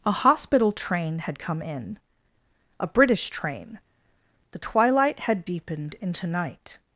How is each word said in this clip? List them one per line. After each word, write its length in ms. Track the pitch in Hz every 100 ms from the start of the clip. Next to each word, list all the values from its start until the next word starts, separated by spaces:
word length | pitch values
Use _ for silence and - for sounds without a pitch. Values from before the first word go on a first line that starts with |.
A 80 | 208
hospital 600 | 196 254 302 - 262 214
train 480 | 208 - 175 160 160
had 200 | - 147
come 240 | - 160
in, 380 | 165 143 104 214 _ _ _ _ _ _ _ _
a 80 | 175
British 420 | - 262 208 -
train. 500 | - 156 120 85 226 _ _ _ _ _ _ _
The 60 | -
twilight 640 | - 226 240 269 277 -
had 240 | - 208
deepened 520 | 170 175 - 156 151 -
into 260 | 190 170 175
night. 500 | 175 160 - - - _